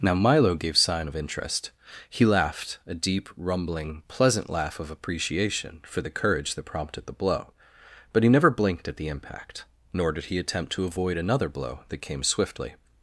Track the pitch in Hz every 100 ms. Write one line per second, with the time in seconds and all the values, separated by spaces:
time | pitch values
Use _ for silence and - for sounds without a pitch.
0 | 95 90 110 156 110 85 82 80 - 82
1 | 78 76 73 - - - - _ - -
2 | - - 113 98 76 - - - - 87
3 | 95 95 - - 87 90 85 82 78 80
4 | - - 131 107 - 82 76 - 76 78
5 | - 82 - 80 104 - - 78 - -
6 | 82 - 104 78 73 - - - 73 -
7 | - - 95 76 - _ - - - -
8 | - 113 117 135 165 120 104 87 - -
9 | 78 71 - - - - - _ _ 90
10 | 82 78 - 90 - 92 - - 92 92
11 | 92 85 87 135 87 69 64 65 - 69
12 | - 71 67 - 95 - 60 - _ _